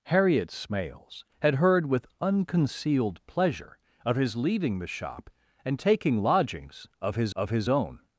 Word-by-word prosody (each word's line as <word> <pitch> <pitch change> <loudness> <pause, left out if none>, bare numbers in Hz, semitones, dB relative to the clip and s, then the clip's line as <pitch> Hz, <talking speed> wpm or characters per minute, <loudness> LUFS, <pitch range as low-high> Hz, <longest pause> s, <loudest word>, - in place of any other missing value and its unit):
Harriet 185 0 +4
Smales 95 -4 -8 0.2
had 150 -2 +4
heard 180 +3 +5
with 130 -3 -1
unconcealed 150 - 0
pleasure 180 -5 -2 0.3
of 120 +1 +1
his 130 -4 0
leaving 150 - -1
the 85 - -8
shop - - -9 0.3
and 135 0 -3
taking 175 - +3
lodgings 70 -7 0
of 100 +2 -3
his 110 -4 -1
of 95 +2 -3
his 110 -3 0
own. - - 0
135 Hz, 145 wpm, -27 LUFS, 105-175 Hz, 0.3 s, heard